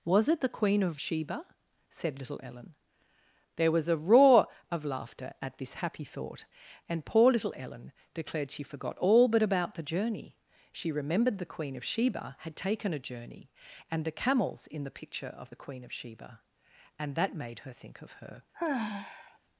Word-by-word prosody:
"Was 195 +6 +5
it 325 +1 +3
the 260 - +1
Queen 205 -2 +2
of 165 -6 -1
Sheba?" 160 - -3 0.4
said 150 -5 -5
little 140 +2 -8
Ellen. 125 +5 -14 0.8
There 165 -1 +4
was 165 0 +1
a 165 - +4
roar 235 - +9 0.2
of 165 -3 -3
laughter 135 -3 -6
at - - -7
this - - -8
happy - - -4
thought, - - -9 0.4
and 165 -2 -4
poor 235 +3 +7
little 235 - -1
Ellen 130 0 -11 0.2
declared 155 -4 -5
she 145 - -5
forgot 140 0 -8
all 225 +7 +8
but 225 -1 +3
about 190 -5 +1
the - - -7
journey; 190 +9 -3 0.3
she 165 - -4
remembered 175 - +1
the 180 - -6
Queen 145 -6 -7
of 125 - -9
Sheba 225 - -1
had 160 -2 -10
taken 205 -1 -2
a 150 - -3
journey, 120 -2 -11 0.4
and 160 -1 -2
the 160 - -1
camels 250 - 0
in 150 -2 -7
the 135 - -7
picture - - -8
of - - -15
the - - -17
Queen 130 -3 -11
of - - -16
Sheba, 110 - -11 0.6
and 150 -2 -5
that 180 +4 0
made 120 -6 -8
her 135 - -12
think - - -17
of - - -16
her. - - -16
165 Hz, 180 wpm, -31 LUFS, 145-210 Hz, 0.8 s, roar